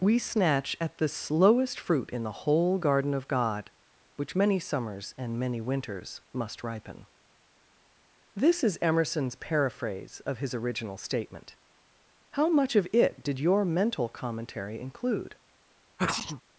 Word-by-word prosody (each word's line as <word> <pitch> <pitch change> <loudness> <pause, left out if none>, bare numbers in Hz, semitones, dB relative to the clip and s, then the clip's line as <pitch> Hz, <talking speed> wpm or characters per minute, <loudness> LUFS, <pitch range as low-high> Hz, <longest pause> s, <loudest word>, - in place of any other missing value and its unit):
We 210 +5 +5
snatch 165 - +2
at 165 - -3
the 155 - +2
slowest 200 - +4
fruit 155 -8 0
in 120 -2 -4
the 110 -2 -7
whole 170 +6 +3
garden 140 -4 +2
of 135 -1 -3
God, 115 -6 -1 0.5
which 145 - -5
many 195 +1 +4
summers 115 - -5
and 120 -2 -5
many 125 -2 -2
winters 120 -5 -5
must 120 -3 -6
ripen." 115 -2 -9 1.3
This 335 - +4
is 195 -7 +2
Emerson's 160 -6 +1
paraphrase 125 -10 -2
of 130 - -3
his 135 -2 -4
original 120 -4 -4
statement. - - -6 0.8
How 300 +3 +2
much 280 -6 +3
of 195 -4 +4
it 235 - +4
did 140 -2 -2
your 185 +7 +4
mental 175 - +1
commentary 115 -3 -7
include? 180 - -4
140 Hz, 135 wpm, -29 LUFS, 120-185 Hz, 1.3 s, We